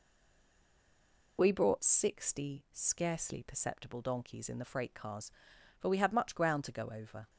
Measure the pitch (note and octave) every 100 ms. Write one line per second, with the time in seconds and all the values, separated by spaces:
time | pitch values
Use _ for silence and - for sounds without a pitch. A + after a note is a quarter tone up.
0 | _ _ _ _ _ _ _ _ _ _
1 | _ _ _ - F#3 G3 - F#3 - -
2 | G#3+ - - - C#3+ C#3 _ - C#3 -
3 | E3+ E3 - B2 - - B2 - A#2 A#2+
4 | A#2+ B2 B2 A2+ A2 A#2+ A#2+ C3+ A#2+ -
5 | G#2+ G#2 - - - - - _ F#3 F#3+
6 | G3+ A3+ - - E3 D3 C#3 A#2 A2 A2+
7 | A2 G#2+ G#2+